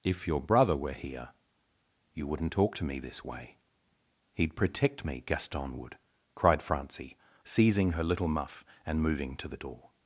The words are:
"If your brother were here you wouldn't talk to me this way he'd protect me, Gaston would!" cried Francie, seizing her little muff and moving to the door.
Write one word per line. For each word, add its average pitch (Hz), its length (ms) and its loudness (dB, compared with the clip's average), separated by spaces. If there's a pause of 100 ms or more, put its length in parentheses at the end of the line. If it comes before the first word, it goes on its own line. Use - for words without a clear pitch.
"If 92 240 0
your 76 140 0
brother 110 340 4
were 69 180 -4
here 64 360 -10 (840)
you 73 140 -6
wouldn't 76 240 -2
talk 98 240 4
to - 80 -4
me 67 160 -4
this 64 240 -10
way 62 340 -12 (760)
he'd 80 220 0
protect - 500 0
me, 65 200 -6
Gaston 69 520 -4
would!" 60 200 -12 (380)
cried 80 280 4
Francie, 69 540 -6 (260)
seizing 101 480 4
her 82 120 0
little 87 240 0
muff 78 360 -4 (220)
and 80 160 0
moving 71 340 0
to 76 120 -10
the 67 80 -8
door. - 360 -12 (140)